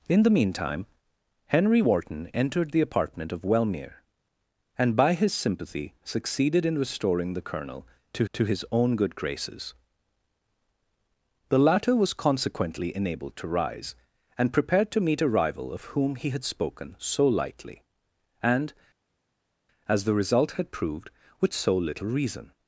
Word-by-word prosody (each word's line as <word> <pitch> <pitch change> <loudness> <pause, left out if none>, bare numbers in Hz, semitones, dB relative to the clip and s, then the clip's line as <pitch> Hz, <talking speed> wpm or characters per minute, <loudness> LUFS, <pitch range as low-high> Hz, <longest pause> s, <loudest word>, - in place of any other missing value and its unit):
In 195 +6 +6
the 230 - +6
meantime, 100 - +1 0.6
Henry 210 +10 +5
Wharton 85 - +1
entered 145 +6 0
the 160 - +3
apartment 80 - -2
of 90 +1 -7
Wellmere, 110 -1 0 0.7
and 120 -2 +2
by 155 +9 +6
his 200 +2 +2
sympathy 75 -5 -3
succeeded 155 +6 +1
in 160 -2 +1
restoring 90 -9 -1
the 90 - -5
colonel 65 -4 -9 0.3
to 115 - 0
to 115 - +1
his 105 -4 -2
own 120 +1 +3
good 100 -3 -1
graces. - - -6 1.8
The 130 - +5
latter 190 - +5
was 195 -5 +3
consequently 130 - -1
enabled 85 -8 -5
to - - -8
rise, - - -3 0.4
and 125 0 +1
prepared 185 +8 +3
to 220 - +2
meet 160 -4 +1
a 150 - +3
rival 65 - 0
of - - -10
whom 140 -1 +1
he 145 +4 -4
had 140 0 -5
spoken - - -4
so - - +2
lightly, - - -2 0.6
and, 125 +5 +1 1.1
as 105 -1 +2
the 110 0 +2
result 120 +8 +3
had 180 -1 -5
proved, 75 -1 -6 0.3
with - - +2
so 95 - +2
little 90 +2 -3
reason. 130 0 -3
125 Hz, 145 wpm, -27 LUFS, 95-155 Hz, 1.8 s, In